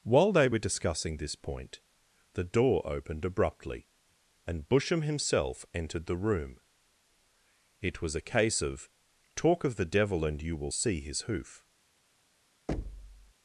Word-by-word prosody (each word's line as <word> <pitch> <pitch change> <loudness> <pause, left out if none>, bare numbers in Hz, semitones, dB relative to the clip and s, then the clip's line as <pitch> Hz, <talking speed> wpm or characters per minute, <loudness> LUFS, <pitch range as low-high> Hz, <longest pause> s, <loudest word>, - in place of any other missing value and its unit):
While 145 - +7
they 150 -9 +7
were 110 -5 0
discussing 80 -3 -1
this 75 0 -5
point, 65 -1 -10 0.5
the 90 - -3
door 115 +9 +3
opened 80 +4 -5
abruptly, 90 - -2 0.6
and 80 -3 -7
Busham 155 - +3
himself 145 - 0
entered 85 0 -5
the 90 - -2
room. 85 - -1 1.2
It - - -3
was - - -3
a - - -3
case 110 +1 +3
of 70 -1 -5 0.5
"Talk 170 +2 +3
of 145 -5 +1
the 100 -3 -1
Devil 95 -1 +2
and 75 -1 -2
you 85 +2 -4
will 70 -1 -6
see - - 0
his - - -4
hoof." - - -7
90 Hz, 140 wpm, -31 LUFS, 75-120 Hz, 1.2 s, While